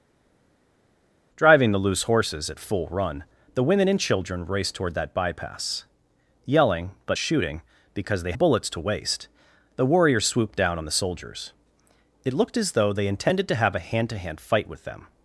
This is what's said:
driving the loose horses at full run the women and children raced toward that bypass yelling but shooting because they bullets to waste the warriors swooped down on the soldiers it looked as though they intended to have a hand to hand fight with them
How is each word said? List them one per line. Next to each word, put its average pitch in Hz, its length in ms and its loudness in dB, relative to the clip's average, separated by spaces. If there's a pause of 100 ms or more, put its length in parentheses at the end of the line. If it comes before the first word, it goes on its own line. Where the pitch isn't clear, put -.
(1300)
driving 143 380 8
the 98 60 2
loose 95 240 0
horses 104 480 0
at - 80 -12
full 87 300 -4
run 85 360 -4 (300)
the 127 80 2
women 185 260 4
and 98 100 2
children 90 460 -2
raced 95 300 -4
toward 90 200 -4
that 80 200 -4
bypass - 720 -6 (580)
yelling 101 460 2 (160)
but 98 120 -2
shooting 87 440 -2 (340)
because 98 260 -4
they 87 120 -6
bullets 127 380 2
to - 100 -8
waste 87 480 -4 (480)
the 131 100 2
warriors 143 400 4
swooped 110 300 0
down 87 220 0
on 80 80 -6
the 76 60 -8
soldiers 85 600 -6 (720)
it 127 100 -2
looked 190 220 -2
as 214 160 -2
though 104 220 2
they 101 140 -2
intended 180 420 0
to 175 60 0
have 107 200 2
a 90 60 -4
hand 113 300 -2
to 113 60 -8
hand 87 220 -10
fight - 300 -2
with - 160 -16
them - 220 -16 (180)